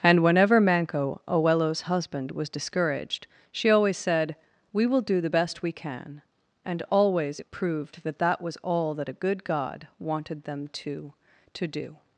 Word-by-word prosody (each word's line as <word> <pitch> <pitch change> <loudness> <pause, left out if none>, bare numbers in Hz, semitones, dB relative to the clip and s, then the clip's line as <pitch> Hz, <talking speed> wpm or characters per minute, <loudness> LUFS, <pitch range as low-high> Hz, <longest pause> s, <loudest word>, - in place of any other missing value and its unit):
And 175 -1 +8
whenever 190 +7 +8
Manco, 170 -8 +2
Oello's 160 -1 +3
husband, 160 -7 -3
was 155 -1 -5
discouraged, 150 +1 -2 0.2
she 225 - +1
always 210 -3 +5
said, 160 -3 0 0.4
"We 215 +3 +3
will 265 +1 +3
do 195 -5 +1
the 165 - -2
best 165 +1 0
we 170 -2 -2
can," 145 -2 -11 0.4
and 175 -2 -4
always 180 -8 +3
it - - -14
proved 160 -2 -5
that 155 -2 -6
that 175 +1 +2
was 170 -2 -6
all 170 -3 -1
that 145 -3 -6
a - - -7
good 190 +5 -2
God 155 -1 -4
wanted 155 -1 -6
them 145 0 -8
to 145 -1 -9 0.4
to 180 - -4
do. 155 0 -9
165 Hz, 170 wpm, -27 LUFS, 150-180 Hz, 0.4 s, And